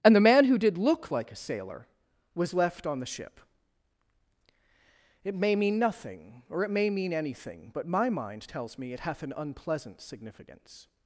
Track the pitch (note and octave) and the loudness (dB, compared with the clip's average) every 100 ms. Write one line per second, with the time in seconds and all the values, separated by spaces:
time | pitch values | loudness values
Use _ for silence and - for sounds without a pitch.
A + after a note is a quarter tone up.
0 | A3 G#3 G#3+ C4 C4+ A#3+ G#3+ E3+ A#3 E4 | 10 10 10 8 6 4 2 2 2 2
1 | - C3 A2 G#2 - A2+ F#2+ D2 - _ | -2 -6 -6 -12 -8 -8 -8 -12 -16 _
2 | _ _ _ E3+ F3 F3+ F3 - D#3+ C3+ | _ _ _ -6 -2 0 0 -2 -6 -6
3 | B2 - - - _ _ _ _ _ _ | -8 -10 -12 -16 _ _ _ _ _ _
4 | _ _ _ _ _ _ _ _ _ _ | _ _ _ _ _ _ _ _ _ _
5 | _ _ G3 F#3+ G#3 G#3 G3+ G#3+ A#3 - | _ _ -8 0 2 2 2 2 0 -2
6 | A#2 F#2 E2 A#2+ _ E3 G#3 G3+ G#3 G3 | -12 -14 -18 -20 _ -4 -2 0 0 0
7 | F#3 D#3+ D3+ B2 - E2+ E2+ D3 E3 F#3 | -2 -2 -4 -8 -12 -14 -10 -8 -2 0
8 | B3 F3 G#2+ G#2+ - D3 A#2 - B2+ B2 | 0 -2 -6 -10 -10 -10 -10 -10 -10 -8
9 | E3+ D3 C#3+ C#3+ D3+ C3+ - D#3 - F#2 | -8 -8 -10 -8 -10 -10 -6 -6 -6 -18
10 | - A2 A2 - F2 - - - - _ | -16 -14 -16 -18 -20 -20 -20 -20 -20 _